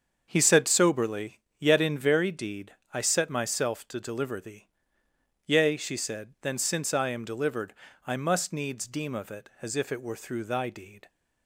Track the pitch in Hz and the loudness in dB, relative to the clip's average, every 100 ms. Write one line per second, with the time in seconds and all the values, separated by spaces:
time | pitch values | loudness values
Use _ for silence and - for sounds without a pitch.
0 | _ _ _ 165 - 160 - - 175 127 | _ _ _ 2 8 6 6 4 6 4
1 | 113 107 110 - _ _ 147 151 156 143 | -2 -2 -8 -12 _ _ 4 6 4 2
2 | 139 156 185 160 107 101 101 - _ 123 | 4 4 2 -4 -8 -8 -12 -20 _ -4
3 | - - 156 127 113 - 127 113 - 123 | 0 0 0 -2 -2 0 0 -2 -8 -10
4 | 113 117 135 107 110 104 _ _ _ _ | -6 -4 -4 -6 -10 -20 _ _ _ _
5 | _ _ _ _ - 151 156 151 - 131 | _ _ _ _ 2 4 4 0 -6 -6
6 | - 107 107 _ 139 131 - 170 147 143 | -6 -8 -10 _ -6 -2 -2 -2 0 0
7 | 131 120 110 113 147 127 101 - - - | 0 -4 -6 -2 -2 -2 -6 -12 -20 -16
8 | - 127 147 175 - 151 139 123 120 151 | -6 -4 0 0 0 -4 -4 -6 -8 -6
9 | 151 117 98 107 - _ 117 139 135 127 | -4 -6 -6 -12 -14 _ -4 -2 -2 -4
10 | 120 113 - 120 107 123 127 107 95 101 | -6 -8 -6 -6 -2 -2 -2 -8 -18 -20
11 | - _ _ _ | -20 _ _ _